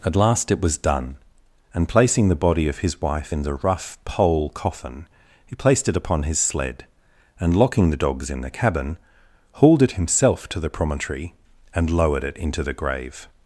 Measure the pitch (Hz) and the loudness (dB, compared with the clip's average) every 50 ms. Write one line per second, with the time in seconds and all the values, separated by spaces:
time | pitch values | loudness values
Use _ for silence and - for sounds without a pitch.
0 | - 92 80 98 104 113 117 - - - 104 - - 85 78 - - 80 71 67 | -2 0 2 4 4 4 2 0 0 -2 0 0 2 -2 -2 0 0 0 0 0
1 | 64 64 69 - _ _ _ _ _ _ _ _ _ _ - 87 85 - - 113 | -4 -8 -12 -16 _ _ _ _ _ _ _ _ _ _ -2 -2 -2 4 4 4
2 | 123 120 - 131 107 95 87 73 90 87 80 82 78 73 69 - - 87 82 - | 4 6 4 2 4 2 2 2 2 2 2 2 0 0 -2 -2 -2 -4 -2 -2
3 | - 73 76 76 73 - 80 73 71 73 71 71 - 95 90 - - - - _ | -4 -4 -4 -4 -4 -4 -6 -4 -4 -4 -6 -2 -2 -2 -2 -2 -6 -14 -16 _
4 | _ - - - 101 85 82 78 76 71 - - - 82 - - - 65 64 69 | _ -8 0 2 2 2 2 0 -2 -4 -8 -6 -6 -6 -6 -6 -14 -14 -14 -14
5 | 82 _ _ _ _ _ _ _ _ _ - - - 131 139 - - - 85 85 | -16 _ _ _ _ _ _ _ _ _ -16 0 2 2 2 2 0 -2 -2 -2
6 | - - 87 78 71 76 80 73 - - - 78 67 64 62 - - _ _ _ | 0 0 0 0 0 -2 -2 -2 -2 -2 -2 -4 -4 -4 -8 -12 -18 _ _ _
7 | _ _ _ _ _ _ _ - 90 85 85 95 123 131 - 110 95 82 76 69 | _ _ _ _ _ _ _ -2 0 2 4 4 4 4 4 2 2 2 2 0
8 | 76 71 67 65 - - 69 65 64 65 - - 127 113 85 73 65 71 85 - | -2 -2 -2 -4 -8 -8 -8 -8 -8 -10 -6 -2 -2 0 0 0 -4 -4 -8 -10
9 | _ _ _ _ _ _ _ _ _ _ _ - 139 151 165 143 135 117 - 95 | _ _ _ _ _ _ _ _ _ _ _ 4 6 6 8 6 4 2 2 -2
10 | 85 85 - - 139 123 92 - - - - 82 80 76 - - 87 78 73 69 | -2 0 0 2 2 2 2 0 -6 -10 -8 -6 -6 -6 -4 -2 -2 -2 -2 -4
11 | - - 73 67 80 85 _ _ _ _ _ _ _ _ - 95 85 80 82 85 | -6 -8 -8 -8 -10 -12 _ _ _ _ _ _ _ _ -2 -2 0 2 2 2
12 | 82 78 73 67 69 71 71 - 82 76 - 82 71 71 67 - 78 69 65 65 | 2 2 2 0 -4 -6 -8 -6 -6 -6 -4 -4 -6 -6 -6 -4 -4 -6 -4 -6
13 | 64 65 - - - - _ _ _ | -8 -12 -16 -18 -20 -20 _ _ _